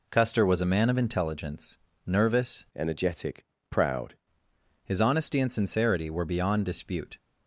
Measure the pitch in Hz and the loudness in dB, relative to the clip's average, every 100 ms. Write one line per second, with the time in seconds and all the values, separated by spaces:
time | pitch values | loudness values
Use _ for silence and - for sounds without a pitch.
0 | _ - 113 - 98 90 90 95 117 123 | _ 2 2 4 4 4 4 2 2 2
1 | 120 101 80 78 76 71 - - _ _ | 0 0 -2 -4 -8 -10 -14 -20 _ _
2 | - 95 113 120 127 - - - 80 80 | 0 2 4 2 0 -8 -10 -4 -4 0
3 | 90 85 - - _ _ _ - 78 64 | -2 -2 -8 -10 _ _ _ 0 0 0
4 | 58 - _ _ _ _ _ _ - 95 | -8 -16 _ _ _ _ _ _ -6 0
5 | 113 156 - 139 131 - 98 110 113 90 | 2 2 0 -2 -2 -2 -2 0 0 0
6 | 80 80 82 87 90 104 92 85 - 87 | -2 -4 -2 0 0 0 -2 -4 -6 -8
7 | - - _ _ | -8 -18 _ _